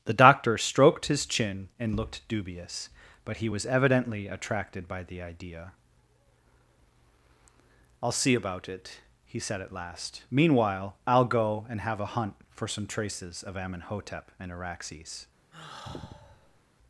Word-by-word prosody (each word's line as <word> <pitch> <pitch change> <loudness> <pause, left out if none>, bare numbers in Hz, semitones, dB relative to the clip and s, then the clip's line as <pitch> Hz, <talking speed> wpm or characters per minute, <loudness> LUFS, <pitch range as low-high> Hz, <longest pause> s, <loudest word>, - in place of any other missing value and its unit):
The - - -1
Doctor - - +9
stroked - - +6
his 145 -2 0
chin 95 -5 -1
and 110 -3 -2
looked 110 +1 -6
dubious, 90 -5 -7 0.3
but 110 - -8
he 115 - -3
was 105 -1 -4
evidently 125 -6 +2
attracted 95 -2 -6
by 95 -2 -8
the 90 0 -13
idea. 85 +1 -14 2.3
"I'll 120 - -1
see 130 +1 +4
about 95 -6 -3
it," 95 0 -13 0.3
he 115 - -8
said 110 -4 -4
at 95 0 -12
last. 85 -2 -10
"Meanwhile 110 - +3
I'll 125 0 +6
go 110 -2 0
and 105 -4 -6
have 110 0 -3
a 105 0 -6
hunt 110 -5 -3 0.2
for - - -6
some 105 -1 -5
traces 100 -5 -6
of 100 -1 -11
Amenhotep 95 +1 -9
and 90 -1 -11
Araxes." 85 -2 -10
100 Hz, 135 wpm, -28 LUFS, 95-115 Hz, 2.3 s, Doctor